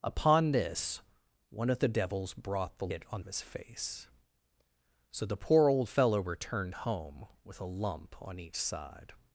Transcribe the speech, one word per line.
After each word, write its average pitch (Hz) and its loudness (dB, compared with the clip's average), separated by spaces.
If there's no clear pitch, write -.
Upon 156 6
this, 90 0
one 113 -2
of 127 2
the 135 4
devils 98 -2
brought 98 -4
the 98 -4
it 87 -6
on 101 -6
of 92 -8
his - -8
face; - -12
so - -6
the 101 -2
poor 156 6
old 131 4
fellow 110 4
returned 92 -4
home 80 -6
with - -16
a 98 -6
lump 90 -4
on 92 -10
each 85 -12
side. - -8